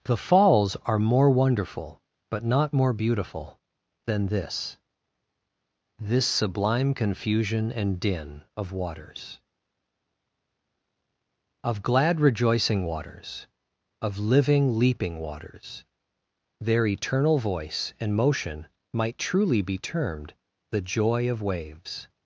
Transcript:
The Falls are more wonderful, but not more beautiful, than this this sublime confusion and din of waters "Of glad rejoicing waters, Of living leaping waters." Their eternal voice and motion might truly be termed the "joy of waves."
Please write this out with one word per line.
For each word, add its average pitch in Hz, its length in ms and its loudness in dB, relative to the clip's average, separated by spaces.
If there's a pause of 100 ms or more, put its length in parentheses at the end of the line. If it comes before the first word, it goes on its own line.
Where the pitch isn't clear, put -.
The 120 120 2
Falls 143 580 4 (120)
are 110 100 2
more 120 320 4
wonderful, 117 720 0 (300)
but 110 120 -6
not 135 300 2
more 131 180 2
beautiful, 104 680 -4 (480)
than 104 200 0
this - 500 -4 (1300)
this 120 220 0
sublime 110 720 0
confusion 110 760 0
and 101 280 -2
din 76 420 -4 (160)
of 95 140 -6
waters 87 680 -10 (2250)
"Of 110 200 -4
glad 147 360 2
rejoicing 117 640 4
waters, 80 600 -8 (560)
Of 104 160 -4
living 127 600 2
leaping 110 400 0
waters." - 680 -12 (760)
Their 113 280 2
eternal 135 500 0
voice 92 600 -4
and 104 160 0
motion 101 500 0 (260)
might 113 280 -4
truly 180 420 2
be 95 160 -2
termed 82 560 -6 (380)
the 107 100 0
"joy 113 480 0
of 113 140 -4
waves." 82 640 -8 (180)